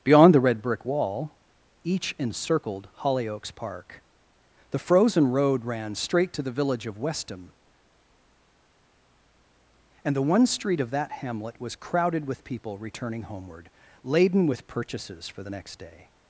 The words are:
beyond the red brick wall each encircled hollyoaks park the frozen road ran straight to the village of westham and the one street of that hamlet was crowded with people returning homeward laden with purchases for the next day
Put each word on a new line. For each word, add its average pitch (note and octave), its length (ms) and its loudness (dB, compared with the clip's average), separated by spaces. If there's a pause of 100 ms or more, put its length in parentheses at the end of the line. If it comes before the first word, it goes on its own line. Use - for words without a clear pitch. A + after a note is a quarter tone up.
beyond D3+ 300 10
the C#3+ 60 8
red B2 220 2
brick A#2 220 -4
wall C3 540 -4 (460)
each F3+ 340 -4
encircled G#2+ 720 -4 (120)
hollyoaks A#2 520 -4
park F#2 500 -12 (680)
the C#3 80 -4
frozen F3+ 480 4
road C3+ 360 2
ran A2+ 300 -6
straight F3+ 400 0
to - 80 -6
the C3 100 -6
village B2+ 360 -2
of G2+ 100 -10
westham G#2 540 -8 (2500)
and C#3+ 140 -2
the C3+ 60 0
one G3 240 4
street F3+ 340 -2
of A#2+ 80 -2
that C#3 220 -4
hamlet A#2 500 -10
was A#2+ 140 -10
crowded E3+ 520 -2
with C3 160 -6
people A2 340 -10
returning A2+ 460 -10
homeward F#2 480 -14 (320)
laden F3 460 2
with B2 180 -4
purchases G#2 600 -8
for F#2+ 160 -14
the F#2+ 80 -12
next G2 280 -12
day E2 320 -20 (180)